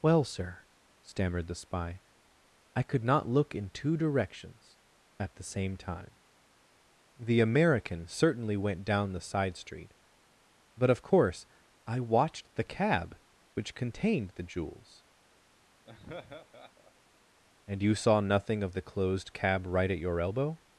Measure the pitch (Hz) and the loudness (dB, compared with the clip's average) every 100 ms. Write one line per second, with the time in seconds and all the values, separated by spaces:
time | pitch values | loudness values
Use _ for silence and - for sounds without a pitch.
0 | 156 165 123 - 90 87 _ _ _ _ | 6 4 2 -6 -8 -10 _ _ _ _
1 | - - 92 87 82 87 - 90 85 90 | -10 -2 0 0 -4 -8 -6 -6 -6 -8
2 | _ _ _ _ _ _ _ - - 135 | _ _ _ _ _ _ _ -4 -2 -2
3 | 113 147 104 131 147 - 101 - 143 160 | 2 2 4 0 0 -4 -8 -4 -2 0
4 | 160 139 110 - 135 - - _ _ _ | 0 0 -2 -6 -18 -20 -20 _ _ _
5 | _ _ 98 - 92 98 95 95 - 92 | _ _ -8 -8 -10 -4 -4 -4 -8 -10
6 | 92 _ _ _ _ _ _ _ _ _ | -12 _ _ _ _ _ _ _ _ _
7 | _ - 113 117 113 127 170 123 - 85 | _ -10 2 4 6 6 4 2 -2 -8
8 | 85 - 165 120 110 101 104 90 101 101 | -8 2 2 2 -2 0 -2 -2 0 0
9 | 101 92 - 101 95 90 - 80 82 _ | 0 -6 -4 -2 -2 -6 -14 -16 -16 _
10 | _ _ _ _ _ _ _ - 127 120 | _ _ _ _ _ _ _ 0 2 2
11 | - 190 107 - - _ _ _ - 123 | 4 4 4 0 -18 _ _ _ -6 -6
12 | 117 113 156 - - - - - 208 113 | 2 4 4 -2 -10 -6 -6 -2 0 0
13 | 87 - _ _ _ - 110 - 123 - | -2 -14 _ _ _ -8 -8 -8 -8 -2
14 | 208 190 95 - 87 90 73 - - - | 0 0 -4 -10 -10 -6 -8 -10 -20 -20
15 | _ _ _ _ _ _ _ _ - 113 | _ _ _ _ _ _ _ _ -20 -20
16 | - 160 - 151 - 127 131 _ - _ | -16 -16 -16 -20 -20 -20 -20 _ -20 _
17 | _ _ _ _ _ _ - 98 101 107 | _ _ _ _ _ _ -10 0 2 4
18 | 117 107 101 101 - 107 95 92 - - | 4 4 6 2 2 -4 -2 -4 -6 -2
19 | 92 95 - - 98 95 92 92 95 90 | 0 0 -6 -4 0 0 0 0 0 -2
20 | 87 85 87 110 147 160 _ | -2 -2 -2 -2 -4 -6 _